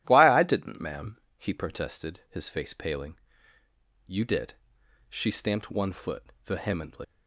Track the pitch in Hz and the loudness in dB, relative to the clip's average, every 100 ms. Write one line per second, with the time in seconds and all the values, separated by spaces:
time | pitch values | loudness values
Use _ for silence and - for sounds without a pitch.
0 | - 131 156 127 175 110 - - 80 73 | 8 8 10 8 4 0 -2 -8 -8 -6
1 | 107 110 _ _ - - 85 - 73 - | -10 -14 _ _ -8 -6 -6 -6 -6 -6
2 | 80 85 _ 87 - 80 69 - 82 71 | -10 -12 _ -8 -6 -6 -6 -6 -4 -4
3 | 69 - _ _ - _ _ _ _ _ | -6 -14 _ _ -20 _ _ _ _ _
4 | - 92 117 80 - - _ _ _ _ | -6 -4 0 -2 -2 -16 _ _ _ _
5 | _ - 113 - 107 107 - 107 98 92 | _ -4 -2 0 -2 -2 -2 -2 -2 -2
6 | - 64 - _ - 95 107 90 76 - | -8 -8 -12 _ -6 -4 -2 -4 -6 -12
7 | - _ | -16 _